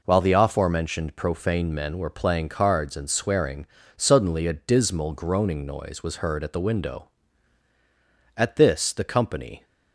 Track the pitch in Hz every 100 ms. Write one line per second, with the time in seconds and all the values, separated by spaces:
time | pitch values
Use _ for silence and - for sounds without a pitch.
0 | - 92 92 92 110 - 90 85 80 -
1 | 78 - 90 82 - 85 85 76 73 87
2 | 78 - 92 85 78 - 101 87 76 71
3 | 73 - - 98 71 71 - _ - -
4 | - 139 92 80 82 78 - 123 107 87
5 | 78 73 82 95 104 76 71 69 - -
6 | 85 - 87 76 76 87 95 113 73 -
7 | - _ _ _ _ _ _ _ _ _
8 | _ _ _ - 120 - 143 78 - -
9 | 101 123 120 73 62 - _ _ _